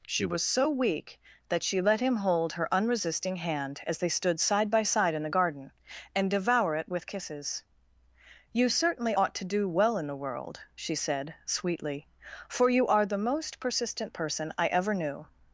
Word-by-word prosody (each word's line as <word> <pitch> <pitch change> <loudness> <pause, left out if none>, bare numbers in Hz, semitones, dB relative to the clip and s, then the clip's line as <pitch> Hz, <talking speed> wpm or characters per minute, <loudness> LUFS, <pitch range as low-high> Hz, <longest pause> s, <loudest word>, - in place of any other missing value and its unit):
She - - 0
was - - -1
so 265 +1 +3
weak 260 -5 -1 0.3
that 170 -1 0
she 190 - +1
let 210 +4 +4
him 255 0 +2
hold 175 -6 +1
her 165 -2 -2
unresisting 185 -3 +1
hand 145 -5 -4
as 165 -1 -3
they 175 - 0
stood 170 0 +1
side 205 +3 +3
by 225 0 +5
side 175 -5 +3
in 155 - -3
the 155 - -4
garden, 155 -6 0 0.4
and 195 0 +1
devour 200 -4 +3
it 160 - -4
with 175 -1 -5
kisses. 150 -8 -6 0.9
"You 245 +2 +3
certainly 240 - +2
ought 195 -1 +2
to 195 - -5
do 200 +1 0
well 205 +6 +3
in 150 -6 -4
the 140 -1 -7
world," 135 -1 -7 0.2
she 160 - -4
said, 145 0 -2
sweetly; 155 -4 -3 0.4
"for 250 0 +4
you 250 0 +4
are 210 0 +5
the 205 +1 -2
most 300 +6 -2
persistent 235 -3 -2
person 155 -1 -3
I 170 - +4
ever 190 +4 +1
knew." 150 -3 -4
185 Hz, 185 wpm, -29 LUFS, 160-220 Hz, 0.9 s, by